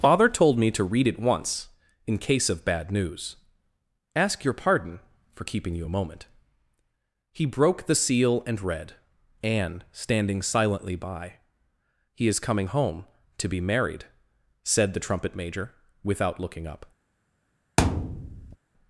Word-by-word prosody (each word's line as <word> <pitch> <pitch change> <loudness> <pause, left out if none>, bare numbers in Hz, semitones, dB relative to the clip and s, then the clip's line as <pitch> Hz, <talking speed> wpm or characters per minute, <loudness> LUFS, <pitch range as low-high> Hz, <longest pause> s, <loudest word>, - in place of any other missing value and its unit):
'Father 230 +2 +8
told 160 - +5
me 110 -1 +4
to 110 -2 0
read 115 +8 +2
it 115 -3 +1
once, 120 +1 0 0.4
in 110 -1 0
case 130 +3 +2
of 80 -3 -3
bad 85 -1 -1
news. 100 -6 -3 0.8
Ask - - +2
your - - +1
pardon 85 0 +1 0.3
for - - -12
keeping 85 - -5
you 85 -1 -6
a 85 +3 -6
moment.' 85 -4 -5 1.1
He 160 - -1
broke 145 +7 +2
the 155 -3 +4
seal 125 -5 +4
and 115 -3 -3
read, 85 -4 -5 0.5
Anne 100 -5 -1
standing 100 -5 -1
silently 100 -2 +1
by. 90 0 -10 0.8
'He 115 - +2
is 105 - +3
coming 100 -5 -1
home 100 - -1 0.3
to - - -1
be 95 0 -3
married,' 95 +4 -1 0.6
said - - +4
the - - -4
trumpet - - -3
major, 85 -1 -7 0.3
without 100 +1 -1
looking 80 - -8
up. 75 -3 -13
100 Hz, 140 wpm, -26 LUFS, 90-120 Hz, 1.1 s, Father